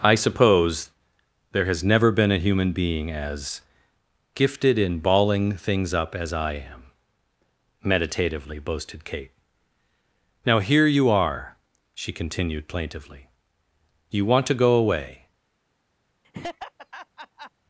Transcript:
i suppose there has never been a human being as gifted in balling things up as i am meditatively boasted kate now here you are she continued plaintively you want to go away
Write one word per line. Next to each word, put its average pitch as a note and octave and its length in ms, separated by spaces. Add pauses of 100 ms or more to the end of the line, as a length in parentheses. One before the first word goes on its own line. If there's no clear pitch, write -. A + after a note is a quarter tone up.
i G#2+ 120
suppose F#2+ 720 (600)
there F#2+ 140
has F2 180
never A2 280
been G2+ 200
a G2 80
human F#2+ 320
being E2 400
as D2 500 (720)
gifted C3+ 460
in F2+ 200
balling G2+ 520
things F#2+ 420
up E2 220
as E2+ 180
i D#2 200
am C2+ 320 (1000)
meditatively D#2+ 760
boasted D2 480
kate C#2+ 280 (1080)
now A#2 140
here C#3 300
you C#3 240
are E2 440 (400)
she - 180
continued D#2+ 560
plaintively D2+ 580 (840)
you G2+ 160
want B2+ 220
to C#3 80
go B2 200
away F#2 520 (2500)